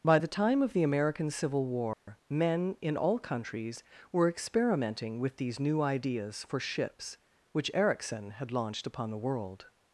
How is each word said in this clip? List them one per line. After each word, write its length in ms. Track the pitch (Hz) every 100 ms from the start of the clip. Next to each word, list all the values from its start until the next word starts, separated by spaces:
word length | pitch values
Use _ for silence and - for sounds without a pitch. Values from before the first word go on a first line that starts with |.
By 140 | 160 160
the 120 | 165
time 340 | - 214 277
of 100 | 269
the 100 | 185
American 480 | 151 143 151 151 156
Civil 360 | - 151 139 131
War 520 | 123 117 110 - 107 _
men 480 | 147 165 165 185 -
in 160 | 156 151
all 240 | 165 240
countries 640 | - 123 113 113 113 117 _ - -
were 160 | 180 170
experimenting 920 | 170 - 226 240 170 113 110 113 113
with 160 | 131 -
these 240 | 127 117
new 220 | 143 156
ideas 640 | 143 135 131 120 104 - -
for 120 | 135
ships 600 | - - 127 - - - _ _ _
which 180 | 156 143
Ericsson 560 | 170 202 131 - 110 101
had 200 | 107 127
launched 360 | 123 110 107 139
upon 240 | - 113
the 80 | 107
world. 480 | 123 131 95 95 - _ _